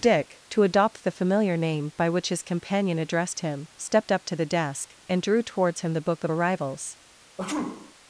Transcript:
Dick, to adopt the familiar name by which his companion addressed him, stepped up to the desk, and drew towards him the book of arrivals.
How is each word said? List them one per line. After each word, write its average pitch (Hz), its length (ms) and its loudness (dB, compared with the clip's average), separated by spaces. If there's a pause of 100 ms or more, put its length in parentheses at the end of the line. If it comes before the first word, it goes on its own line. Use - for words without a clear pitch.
Dick, 196 480 2
to 214 140 4
adopt 196 400 2
the 185 80 0
familiar 190 440 2
name 156 400 -2
by 170 140 2
which 175 200 -2
his 180 120 -2
companion 180 560 -2
addressed 165 440 -2
him, 147 260 -6 (100)
stepped - 340 0
up 190 140 0
to - 100 -4
the 156 120 -2
desk, 151 500 -4 (120)
and 180 140 0
drew 220 180 2
towards 180 400 0
him 165 140 -2
the 160 80 -2
book 165 200 -2
of 165 80 -2
arrivals. 165 720 -2 (1120)